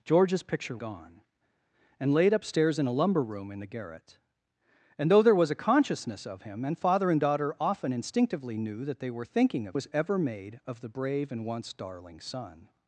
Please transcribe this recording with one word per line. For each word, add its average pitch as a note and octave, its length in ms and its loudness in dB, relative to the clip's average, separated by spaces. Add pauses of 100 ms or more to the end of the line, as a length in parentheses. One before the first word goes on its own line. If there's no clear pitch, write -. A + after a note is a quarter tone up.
George's F3+ 400 4
picture - 340 -8
gone, F2 460 -12 (760)
and C#3 160 2
laid F#3 180 6
upstairs D#3 460 2
in C#3+ 80 2
a B2 60 0
lumber D#3+ 300 2
room G2+ 280 -8
in G2+ 80 -10
the G2+ 80 -10
garret; G2 500 -14 (800)
and D3+ 140 2
though G#3 100 10
there A3 140 8
was E3+ 160 4
a D3 40 0
consciousness F#3+ 720 0
of G2 180 -12
him, G#2+ 220 -8
and D#3 140 -4
father F#3 320 2
and D3+ 100 4
daughter D3 400 0
often D#3+ 320 -2
instinctively B2+ 640 -2
knew A2 280 -6
that C#3+ 160 -6
they B2+ 100 -6
were A#2 140 -10
thinking A3+ 420 0
of F#2+ 100 -8
was C#3 200 -4
ever E3+ 280 0
made A2 480 -4
of A#2 140 -12
the B2+ 60 -12
brave C3+ 440 -4
and A2+ 120 -6
once A#2 300 -8
darling F2+ 460 -14
son. F#2+ 480 -14 (200)